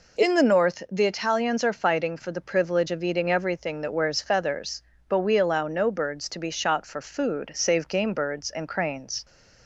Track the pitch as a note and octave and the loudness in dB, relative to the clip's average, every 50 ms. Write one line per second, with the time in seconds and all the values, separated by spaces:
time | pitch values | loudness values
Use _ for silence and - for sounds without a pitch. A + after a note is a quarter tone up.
0 | _ _ _ - E4 F4 F4+ F4 D4 A3 G3+ F3+ F3 F3+ F3 - - _ F#3+ F#3 | _ _ _ 2 2 4 6 6 6 6 6 6 6 4 0 -2 -12 _ 0 2
1 | G#3 G3 F#3+ - - A3+ A3+ A3+ A#3 A#3+ A#3 A#3 A#3+ A#3 G#3 - - F3+ E3 D#3+ | 2 2 2 0 0 0 2 2 2 0 0 0 0 -2 -2 0 0 2 2 2
2 | E3 E3 E3 D#3 - F3+ E3+ F3+ - - - F#3 F3 E3 F3 F3 F3 E3 F3 E3 | 0 -4 -6 -8 -10 -8 -8 -8 -8 0 0 0 0 2 2 0 2 0 -2 -2
3 | F3 F3 F3 F3 F3 F3 F3+ F3+ F#3 F#3 F3 E3+ - E3+ D3+ D3+ D3+ D3 C3+ E3 | -2 0 0 0 2 2 0 0 0 -2 -4 -4 -4 -6 -6 -4 -6 -4 -2 0
4 | D#3+ D#3 D3 - - - G3+ F#3+ E3 D3+ C#3+ - - - - - _ _ _ _ | 0 0 -2 -4 -2 0 0 0 0 -2 -4 -4 -8 -12 -12 -12 _ _ _ _
5 | _ _ G3 F#3+ F#3 G#3 A3 G#3 F#3+ E3+ E3 D#3 D3+ D3+ D#3+ F3+ G3+ A#3 G#3 F3 | _ _ -2 0 2 2 4 4 4 4 2 0 0 -2 -2 0 0 0 0 -2
6 | D3+ C#3+ D3 D3 - - - F3 D#3+ D#3+ D#3 - - F3 D#3 D3 - - - D3 | -4 -4 -4 -8 -10 -10 -8 -8 -8 -6 -6 -2 0 0 0 0 -2 -8 -12 -12
7 | - - - - C#4+ A#3+ D#3+ C#3+ C#3+ - - - - - E3+ E3 D#3+ - - F#3+ | -12 -8 -4 -2 -2 -2 -2 -4 -6 -8 -6 -2 2 2 2 2 0 -2 -2 -2
8 | G#3+ A3 F#3 D#3+ D3 C#3+ C#3+ D3 - - - E3 D#3+ - - G3 F3 D3+ C#3 C3+ | 0 0 -2 -2 -2 -4 -4 -6 -8 -8 -8 -8 -8 -4 -4 -2 -2 -2 -4 -8
9 | C3 - - - - _ _ _ _ _ _ _ _ | -10 -10 -10 -10 -10 _ _ _ _ _ _ _ _